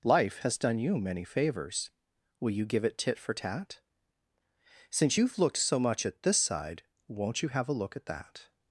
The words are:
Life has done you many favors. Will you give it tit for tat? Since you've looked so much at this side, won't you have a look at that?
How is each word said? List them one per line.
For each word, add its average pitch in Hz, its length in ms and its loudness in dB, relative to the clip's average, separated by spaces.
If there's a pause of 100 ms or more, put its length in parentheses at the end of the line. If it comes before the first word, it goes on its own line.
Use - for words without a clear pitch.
Life 120 360 4
has - 180 0
done 117 220 2
you 156 180 0
many 92 260 -2
favors. 127 680 -2 (480)
Will 123 100 0
you 107 160 0
give 110 180 0
it 110 140 0
tit - 220 -2
for - 160 -4
tat? 120 460 -8 (1080)
Since 151 300 4
you've 247 200 2
looked 175 200 2
so - 200 0
much 123 280 2
at - 180 -4
this 196 140 4
side, 80 460 -2 (260)
won't 104 340 -2
you 156 60 -2
have 127 180 -2
a 147 60 -2
look 101 240 -4
at - 100 -12
that? - 440 -10 (220)